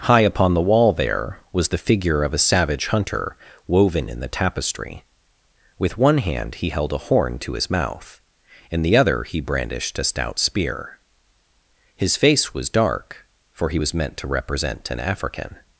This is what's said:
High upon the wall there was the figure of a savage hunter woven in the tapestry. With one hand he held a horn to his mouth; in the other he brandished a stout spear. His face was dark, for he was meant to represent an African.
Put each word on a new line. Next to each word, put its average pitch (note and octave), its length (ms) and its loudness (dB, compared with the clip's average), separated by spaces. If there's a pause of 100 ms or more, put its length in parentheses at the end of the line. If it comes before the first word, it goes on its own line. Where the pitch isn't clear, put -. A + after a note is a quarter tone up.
High A#2+ 160 6
upon F#2+ 340 4
the E2+ 100 2
wall A2 280 4
there A1+ 480 -2 (120)
was F2+ 140 2
the - 100 -2
figure F2 460 2
of C#2+ 100 0
a D#2+ 100 0
savage D2 440 0
hunter - 480 -2 (320)
woven E2+ 420 4
in A#1 100 -8
the B1+ 80 -6
tapestry. - 760 -4 (720)
With F#2+ 220 -2
one C#3+ 180 6
hand C2 380 -4
he F2 140 -4
held D2+ 220 -2
a C#2+ 60 -4
horn C#2+ 420 0
to - 140 -8
his A2 160 -4
mouth; - 500 -4 (500)
in E2+ 120 0
the E2+ 140 4
other D2+ 280 2
he D#2 180 -4
brandished B1+ 560 -4
a C#2 60 -2
stout - 360 -4
spear. - 640 -4 (960)
His F#2 200 0
face - 380 2
was B1+ 160 -6
dark, F2+ 560 -2 (260)
for E2 180 -2
he E2 100 0
was D2+ 160 0
meant D2+ 240 -2
to C2+ 100 -10
represent C#2 640 -4
an A#1+ 100 -4
African. - 560 -6 (240)